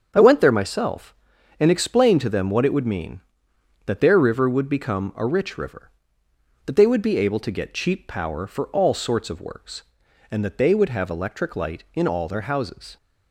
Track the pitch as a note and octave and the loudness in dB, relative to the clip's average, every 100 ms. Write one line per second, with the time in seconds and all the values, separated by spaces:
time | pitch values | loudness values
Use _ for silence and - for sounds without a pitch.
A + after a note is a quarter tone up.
0 | _ - A3+ C#4+ D3+ A2 G2 - A3 - | _ 6 8 8 4 4 -2 -4 -4 -6
1 | - _ _ _ _ _ D#3 E3+ - A#3 | -14 _ _ _ _ _ 2 2 0 2
2 | B3+ E3 A#2 G2+ F#2+ G#2+ C3+ C#3+ A#2+ F#2+ | 4 4 2 -2 0 0 0 0 -2 -4
3 | D#2 F#2+ _ _ _ _ _ _ - G2+ | -6 -14 _ _ _ _ _ _ -8 2
4 | D#3 G3 B2 A#2 C3 B2+ C#3 C#3 - G2 | 4 6 4 2 0 0 -2 -4 -4 -4
5 | G2 - A2+ F#3 F#3+ - C2+ - _ _ | -4 -4 -4 -2 -4 -10 -12 -12 _ _
6 | _ _ _ _ _ _ - C#3+ G#3+ B3 | _ _ _ _ _ _ -2 4 4 4
7 | G#3+ D3 G2+ G#2+ - F#2+ - - - - | 0 0 0 -2 -4 -6 -8 -4 -4 -4
8 | - - E2 D2+ G2+ - C#3 D3 E3+ A#2+ | -8 -8 -6 -6 -8 -8 -4 0 0 0
9 | - A2+ - - - - - - _ _ | -2 -4 -4 -12 -12 -16 -16 -18 _ _
10 | _ _ _ G#2+ G#2 - C#3 G#3 G3 A2+ | _ _ _ -4 -4 0 2 2 0 -2
11 | F2+ E2+ F#2+ - F3 F2+ D#2+ D#2+ _ D#3 | -4 -4 -6 -6 -8 -4 -8 -8 _ -4
12 | E3+ F2 E2 G2+ G#2 C#3+ G#2+ - - - | -2 -2 -4 -6 -6 -6 -6 -12 -20 -20
13 | _ _ _ | _ _ _